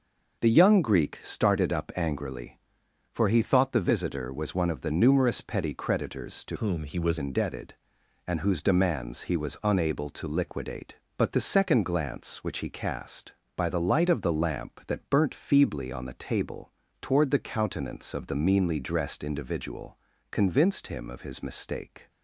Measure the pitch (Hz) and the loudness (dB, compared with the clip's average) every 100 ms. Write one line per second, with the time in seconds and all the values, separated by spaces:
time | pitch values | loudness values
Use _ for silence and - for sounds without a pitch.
0 | _ _ _ _ 117 120 190 208 131 98 | _ _ _ _ 4 6 8 6 6 4
1 | 73 - - - 113 95 85 80 - - | 4 -4 -12 0 2 2 2 0 -4 -2
2 | 82 73 69 64 62 _ _ _ _ _ | -2 -2 -6 -8 -12 _ _ _ _ _
3 | _ - 107 113 - 131 131 110 90 104 | _ -2 2 2 4 2 2 0 2 0
4 | 85 67 64 67 78 92 87 76 80 80 | -2 -4 -6 -6 -4 0 0 0 0 4
5 | 123 139 127 - - 104 80 69 - 92 | 4 4 2 -2 -4 -2 -2 -4 -2 -2
6 | 73 67 58 - - 85 110 85 73 90 | -2 -8 -10 -12 -8 -4 -2 -2 -4 -2
7 | 82 82 69 67 98 64 - - _ _ | 0 0 -2 -2 -2 -4 -12 -20 _ _
8 | _ _ - 82 90 82 - 92 92 71 | _ _ -4 -2 0 2 2 4 2 0
9 | 58 60 - 85 73 - 104 98 80 69 | -6 -10 -4 -2 -2 -4 0 2 2 -2
10 | 73 - 76 78 85 - 64 60 - - | -6 -6 -4 -2 -2 -6 -6 -8 -12 -20
11 | _ - 120 127 - 196 190 131 90 87 | _ -2 0 0 2 0 4 2 2 -2
12 | 71 53 - - 85 - 78 - 98 62 | -2 -8 -12 -8 -8 -6 -8 -4 -6 -6
13 | - - - _ _ - 87 87 87 131 | -10 -16 -18 _ _ -4 -2 0 2 2
14 | 175 131 92 78 82 64 57 - - - | 2 2 2 2 0 -2 -8 -16 -6 -6
15 | _ 139 156 - - 143 127 73 64 65 | _ 2 2 -2 2 4 4 2 -4 -6
16 | 64 - - 110 - 50 - _ _ _ | -8 -10 -2 -2 -2 -6 -14 _ _ _
17 | - 135 147 139 - 113 107 87 65 57 | 0 2 4 2 0 -2 0 -2 -6 -6
18 | - 73 64 71 85 98 90 78 67 82 | -6 -8 -2 2 4 4 4 0 0 -2
19 | 73 - 76 73 67 80 - 55 55 _ | -2 -4 -4 -4 -4 -4 -4 -10 -12 _
20 | _ _ _ - 98 85 180 - - 65 | _ _ _ 0 2 4 2 0 -6 -6
21 | 58 62 - 65 65 - - 67 50 - | -6 -8 -8 -8 -8 -8 -6 -8 -8 -18
22 | - _ | -20 _